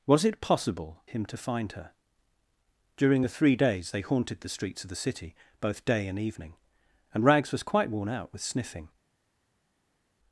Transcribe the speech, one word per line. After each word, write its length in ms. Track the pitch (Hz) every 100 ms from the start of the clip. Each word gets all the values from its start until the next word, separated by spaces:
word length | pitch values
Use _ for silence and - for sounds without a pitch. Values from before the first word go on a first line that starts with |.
| -
Was 180 | 151
it 160 | 214 -
possible 640 | - 170 - 90 78 82 -
him 180 | 117 104
to 120 | 113
find 360 | - 120 104
her? 180 | - 85 _ _ _ _ _ _ _ _ _ _ -
During 240 | 135 135
the 80 | 123
three 260 | - 151
days, 360 | 127 139 95 85
they 100 | 104
haunted 400 | 92 135 117 98
the 80 | 90
streets 340 | - 101 -
of 60 | 92
the 60 |
city, 400 | 90 135 - 85 _ _ _
both 240 | 107 104
day 220 | - 110 98
and 120 | 95
evening, 360 | 110 - 82 - _ _ _ _ _
and 100 | 107
Rags 300 | 123 147 139
was 100 | 127
quite 280 | - 208 202
worn 180 | 107 101
out 240 | 123 87
with 80 | 104
sniffing. 500 | - 135 - 87 78 _ _ _ _ _ _ _ _ _ _ _ _ _ _